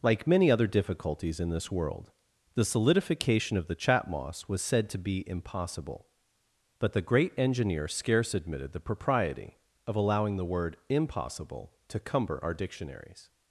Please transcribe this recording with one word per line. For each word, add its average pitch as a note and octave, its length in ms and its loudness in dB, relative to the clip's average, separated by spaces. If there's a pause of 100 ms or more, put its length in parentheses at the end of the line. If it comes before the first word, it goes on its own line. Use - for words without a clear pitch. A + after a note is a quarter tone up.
Like A2+ 220 2
many F3+ 240 6
other A#2 160 6
difficulties E2+ 720 -2
in E2+ 120 0
this E2 200 -2
world, E2 380 -4 (460)
the A2+ 100 4
solidification B2 880 2
of F2 120 0
the F2 80 -2
Chat - 340 2
Moss D2 380 -6
was G2 120 -2
said A2 300 0
to - 80 -8
be F#2+ 320 -4
impossible, F2 800 -8 (720)
but G#2+ 140 2
the G2 100 2
great C#3+ 340 4
engineer A#2 500 2
scarce - 460 2
admitted D2+ 380 -4
the - 80 -8
propriety F2 800 -2 (280)
of A2 100 -6
allowing G#2 420 2
the F2+ 140 -2
word E2+ 260 -2 (120)
"impossible" F2 840 -4 (120)
to A2 120 -6
cumber G#2 440 -2
our E2 120 -2
dictionaries. C2+ 760 -10 (180)